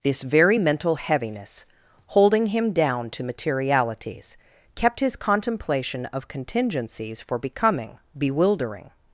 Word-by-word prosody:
This 140 -1 +2
very 160 - +6
mental 160 -4 +1
heaviness, 115 -10 -3 0.4
holding 210 +2 +5
him 225 +1 0
down 125 -9 0
to 125 - -1
materialities, 130 -3 -1 0.4
kept 235 +3 +1
his 265 -2 +3
contemplation 165 - -1
of 135 0 -9
contingencies 125 - -2
for 120 +1 -4
becoming 135 - -1 0.2
bewildering. 140 - 0
140 Hz, 110 wpm, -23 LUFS, 125-205 Hz, 0.4 s, very